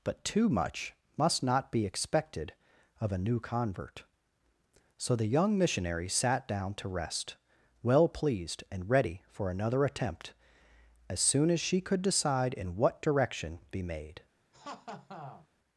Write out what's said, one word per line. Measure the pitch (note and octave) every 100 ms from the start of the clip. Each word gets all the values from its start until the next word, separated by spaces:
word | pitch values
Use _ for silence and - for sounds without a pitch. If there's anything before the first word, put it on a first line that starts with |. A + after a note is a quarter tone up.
But | - -
too | - G#3 A3+
much | G#2+ - - - _ _ -
must | D#3 -
not | B2+ C3 -
be | A#2+
expected | G2+ - - D#3+ - - D2+ - _ _ _ _
of | G#2+
a | F#2+
new | G2 A#2+
convert, | - A#2+ A#2 - C#2+ - - _ _ _ _ _ _ _ _ _
so | -
the | A#2 A2
young | C#3 G3+ G#3
missionary | F3 - F2 E2+ F2+
sat | - B2 C3 -
down | G2+ F#2+
to | G2+ G2
rest, | F2+ D#2 - - - _ _ _ _
well | A#2 C3+ E3
pleased | - D3+ G#2 E2+ - -
and | F#2+ F#2
ready | C3 A#2+ F2+ _
for | - F#2+
another | F#2 A2 C3
attempt | C#3 - B2+ D#2+ - _ _ _ _ - - _ _
as | -
soon | - C3+ D#3+
as | E3+
she | - F#3
could | F#3 G3
decide | F#3 - D3+ C3 B2+
in | - F2+
what | F2 D3 -
direction | D#3+ C#3+ A#2+ - D#2+ E2+ -
be | G2
made. | F2 D#2 D2+ - _ _ _ - D4 - - F3+ - F3+ C#3 A2 _ _ _